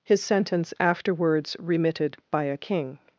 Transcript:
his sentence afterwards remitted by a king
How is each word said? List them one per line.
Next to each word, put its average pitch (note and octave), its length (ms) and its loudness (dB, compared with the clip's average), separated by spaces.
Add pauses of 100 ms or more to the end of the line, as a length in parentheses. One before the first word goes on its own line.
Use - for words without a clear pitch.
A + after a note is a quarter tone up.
his G3+ 200 2
sentence F3+ 560 0
afterwards E3+ 800 0
remitted D#3+ 580 0 (140)
by D3+ 140 0
a C#3+ 120 -2
king C#3+ 440 -6 (180)